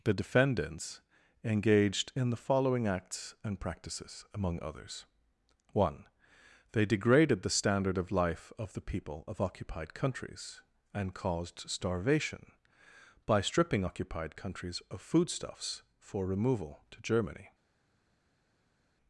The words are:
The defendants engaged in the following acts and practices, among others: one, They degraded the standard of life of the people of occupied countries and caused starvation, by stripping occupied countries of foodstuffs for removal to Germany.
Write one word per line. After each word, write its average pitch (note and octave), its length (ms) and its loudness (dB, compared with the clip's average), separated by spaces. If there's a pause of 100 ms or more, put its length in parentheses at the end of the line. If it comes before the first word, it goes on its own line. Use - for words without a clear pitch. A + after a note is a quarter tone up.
The A2 120 4
defendants F#2+ 840 0 (420)
engaged G#2 720 4
in B2+ 160 0
the A#2+ 120 -8
following C3 440 2
acts - 560 -4
and G2+ 160 -6
practices, - 760 -10
among F2+ 260 -2
others: - 460 -12 (680)
one, D#2+ 340 2 (640)
They G#2+ 160 4
degraded A#2 560 6
the G2+ 120 0
standard G2 440 2
of F2+ 100 -4
life F2 480 0
of A2 160 -10
the - 120 -10
people E2 420 -8
of - 120 -10
occupied - 540 -6
countries - 720 -6 (280)
and F#2+ 220 -4
caused - 560 -4
starvation, G2 840 -2 (760)
by G#2+ 140 4
stripping A#2+ 440 2
occupied E2 540 -6
countries F2+ 520 -8
of F#2+ 120 -10
foodstuffs - 840 -2 (160)
for G2 260 -6
removal F#2+ 540 -2 (120)
to - 100 -20
Germany. G#2+ 480 -2 (1600)